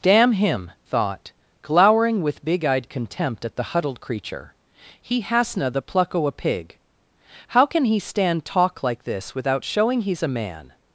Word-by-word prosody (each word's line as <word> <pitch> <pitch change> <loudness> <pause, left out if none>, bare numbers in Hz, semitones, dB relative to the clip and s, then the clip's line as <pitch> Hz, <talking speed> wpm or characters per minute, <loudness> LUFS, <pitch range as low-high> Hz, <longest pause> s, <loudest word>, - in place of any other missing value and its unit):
"Damn 220 +6 +7
him!" 165 - 0
thought, - - -3 0.3
glowering 210 +6 +5
with 145 -2 -3
big 170 +3 0
eyed 130 -5 0
contempt 120 -2 -5
at 115 - -9
the 125 - -5
huddled 145 -7 -2
creature; 110 -7 -8 0.5
"he 245 0 -2
hasna 235 - 0
the 135 - -2
pluck 180 +4 -1
o' 165 -4 +1
a 140 - -1
pig! - - -4 0.7
How 250 +3 +6
can 325 0 +1
he 220 -3 +2
stand 175 -6 -1
talk 180 -1 +1
like 125 -2 -3
this 95 -1 -6
without 135 0 -1
showing 235 +4 +1
he's 190 -6 -3
a 135 -5 -2
man? 85 - -7
170 Hz, 170 wpm, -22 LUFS, 130-215 Hz, 0.7 s, Damn